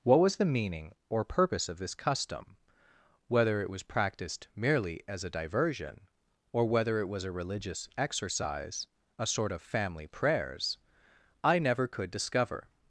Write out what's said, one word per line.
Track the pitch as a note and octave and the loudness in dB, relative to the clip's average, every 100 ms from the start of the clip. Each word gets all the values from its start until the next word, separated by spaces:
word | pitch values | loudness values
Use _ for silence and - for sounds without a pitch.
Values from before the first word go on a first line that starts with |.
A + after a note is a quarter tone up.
What | B2 C#3+ | 8 8
was | F#3+ - | 8 4
the | |
meaning | F#3+ B2+ G2+ D#2+ D#2 - _ | 2 2 0 -4 -10 -18 _
or | A2+ | -2
purpose | A2+ - F3+ F#2+ - | 0 2 2 2 -2
of | E2+ | -4
this | F#2+ | -8
custom, | - - C#3 - - - - _ _ _ _ _ _ _ | -2 -2 -2 -4 -8 -12 -20 _ _ _ _ _ _ _
whether | A#2+ A2 G#2 | 4 4 2
it | F#2 | -2
was | F#2 | -6
practiced | - A#2 G2+ - F2 - - | -4 0 0 -2 -10 -10 -12
merely | G#2 A#2+ D3 F#2 D#2+ - | -2 2 2 0 -6 -8
as | G2 | -8
a | F2+ | -6
diversion, | E2 D#2+ G2 E3 C3 D2 A1 - _ _ _ _ | -4 -2 0 0 -2 -8 -10 -20 _ _ _ _
or | A#2 | 0
whether | A#2 A2+ A2+ A2 | 2 2 2 0
it | F#2+ | -2
was | G2 | -4
a | F#2 | -4
religious | F2+ F2+ G2+ F#2 E2+ - - | -4 -4 -4 -6 -8 -8 -4
exercise, | C#3+ - G#2 - D2+ D2 C#2+ - - _ _ - | -2 -2 -4 -4 -4 -4 -6 -8 -10 _ _ -6
a | A2 | -2
sort | - G#2+ | 0 -2
of | F2 | -4
family | - A#2 G2 E2 D2+ | -4 -2 -2 -4 -12
prayers, | - C3+ D3 C2+ - - - _ _ _ _ _ _ | 0 2 2 -2 -6 -6 -8 _ _ _ _ _ _
I | D3 F3 | 2 4
never | C#3+ B2 B2+ | 2 2 0
could | - F#2 | -2 -6
discover. | G#2 - B2+ A#2+ - - _ _ | -4 -2 0 0 -4 -10 _ _